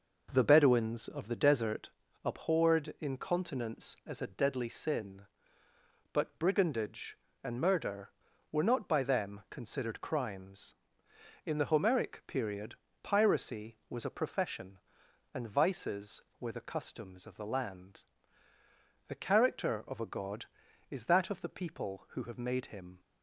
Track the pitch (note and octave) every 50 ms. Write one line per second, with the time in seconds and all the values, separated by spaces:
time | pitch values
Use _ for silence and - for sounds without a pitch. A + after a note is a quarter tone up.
0 | _ _ _ _ _ - - C3 A#2 - D3 D#3 D3 C3 B2 A#2+ A2+ A2 A2+ A#2
1 | - - - D3 A2 A2 A#2+ F#2+ - C#3+ D3 A2 A2+ A2 G#2+ - - - _ _
2 | _ _ _ _ - C3+ - - - - D#3+ E3 E3 E3 E3 D#3+ D3+ E3 - _
3 | D#3+ C#3+ C3+ C3 - - F3 F3+ F3+ - - B2+ A#2+ A2+ A2+ - - - - _
4 | _ - C3 - C#3 A2 G2 - C#3 C#3 B2 C3 A#2+ A#2 - - - D#3 D3 A#2+
5 | G2+ G2+ F#2+ G2 G2+ _ _ _ _ _ _ _ _ _ _ _ _ _ _ _
6 | _ _ _ - - - _ _ D#3+ F#3 F#3 G#3+ F#3 E3 B2+ A2+ G#2+ - - -
7 | - - - _ _ _ _ _ - B2+ A#2 A#2+ C#3+ F#3 G3 E3+ - G#2+ G2+ G2+
8 | G2 - _ _ _ _ _ _ _ _ - D3+ E3 G#3 B3 B3 G3+ _ E3 C#3+
9 | B2+ B2 C3+ A2+ G2+ G2+ G2+ G2+ - _ - - A#2 - - C#3 A2+ A2+ G2+ -
10 | - - D#3+ D3 B2+ A2+ G2 F#2+ F#2+ F#2+ G2 - - - - _ _ _ _ _
11 | _ _ _ - - - - - _ D#3+ D3+ D3+ C#3+ - D#3 D3 D#3+ A3 C4 A#3+
12 | - - - - _ - - C3+ A#2 G#2+ G#2 G2+ G#2 A2+ - _ _ _ _ _
13 | - - G3+ G3+ A3 G#3+ F3 C#3+ - - B2+ G#2+ G#2+ A2+ - _ _ _ - A#2+
14 | - - _ - D#3+ - - - - - - - F#2+ F#2+ G2 - _ _ _ _
15 | _ _ _ _ _ _ - C3+ A#2+ A2 G2+ C#3 D3 F#3 F#3+ - - A2+ G2+ G2+
16 | G#2 G2+ - - _ _ _ _ B2+ A#2+ A2 A#2+ - - - D#3 - - - -
17 | G#2 F#2+ F#2 F2+ - G#2+ - - G#2+ G#2+ B2 C3 B2 G2+ F#2+ F2+ F2+ F#2+ G2 -
18 | _ _ _ _ _ _ _ _ _ _ _ _ _ _ _ _ _ _ _ _
19 | _ - D#3+ _ - - G3 G#3+ A#3+ B3 - - - C#3+ A2+ G#2 - - - -
20 | A#2 G2+ - A2+ G2 G2 G#2 A2+ - _ _ _ _ _ _ _ _ _ D3+ B2
21 | - - F3 F#3 F3+ - G3+ - - E3 _ - F#3 D#3+ - - A#2+ G2 G2 -
22 | - _ - C3 A#2+ A#2+ A2+ G#2+ A#2+ B2 B2+ B2+ B2 - - G2 F2+ F2+ F2+ F2+
23 | _ _ _ _